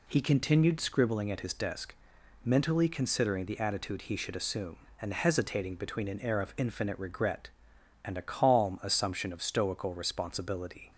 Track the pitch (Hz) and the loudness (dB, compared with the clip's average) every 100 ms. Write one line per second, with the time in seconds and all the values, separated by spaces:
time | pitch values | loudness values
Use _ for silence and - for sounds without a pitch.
0 | - 147 - 139 - 151 160 160 - - | 2 0 4 2 6 6 6 2 0 2
1 | 117 110 104 95 92 - 95 82 - - | 4 2 -2 -4 -6 -4 -4 -4 -12 -16
2 | - - - - 120 131 147 160 165 165 | -20 -20 -20 -8 2 4 4 4 2 2
3 | 127 - 107 95 95 104 107 101 - 95 | -2 2 2 2 -2 -2 -2 -2 -6 -8
4 | - 101 - 92 - 110 90 - - - | -4 -6 -4 -6 -4 -4 -6 -10 -20 -10
5 | 107 92 170 160 110 104 92 90 101 - | -6 0 2 2 0 -2 -4 -6 -6 -4
6 | 98 98 120 107 98 - 123 - 104 95 | -4 -4 0 0 0 -2 -4 -2 -4 -2
7 | 95 - 107 87 - _ - - _ _ | -8 0 0 0 -12 _ -20 -20 _ _
8 | - 92 - - 135 123 101 95 98 - | -8 -6 -8 2 6 6 4 -2 -2 0
9 | 98 90 95 87 - 120 98 90 95 87 | 0 -2 -6 -6 -2 0 0 0 -6 -4
10 | 85 - 87 - 92 92 90 - - | -6 -4 -6 -6 -4 -4 -6 -12 -18